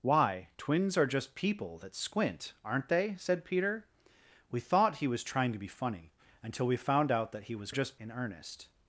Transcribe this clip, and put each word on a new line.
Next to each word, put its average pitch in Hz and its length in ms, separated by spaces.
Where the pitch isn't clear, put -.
"Why, 120 560
twins 180 400
are 156 80
just 135 300
people 139 440
that 95 160
squint, - 580
aren't 123 240
they?" 190 280
said 180 280
Peter. 202 400
We 123 100
thought 185 380
he 147 100
was 120 160
trying 127 300
to 107 60
be 98 80
funny, 92 440
until 113 260
we 123 100
found 139 340
out 113 200
that 107 120
he 117 120
was 101 160
just - 300
in 110 120
earnest. 113 580